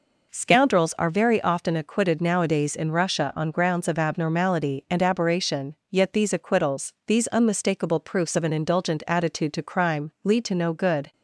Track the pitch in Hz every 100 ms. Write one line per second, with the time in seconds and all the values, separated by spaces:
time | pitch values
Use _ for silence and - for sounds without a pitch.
0 | _ _ _ - - 170 185 185 165 -
1 | 165 180 233 226 180 175 - 165 156 -
2 | 180 156 170 180 165 151 147 - 156 165
3 | 185 - 139 - 156 165 180 175 175 165
4 | 156 156 160 165 185 170 147 135 _ 180
5 | 180 185 170 175 - 143 139 147 _ 185
6 | 185 220 214 175 - 190 151 139 - _
7 | - 233 - 226 233 196 233 240 165 160
8 | - 196 165 180 160 156 160 175 185 156
9 | - 170 170 - 156 165 - - 175 151
10 | 151 _ 196 233 233 180 170 165 185 151
11 | 143 _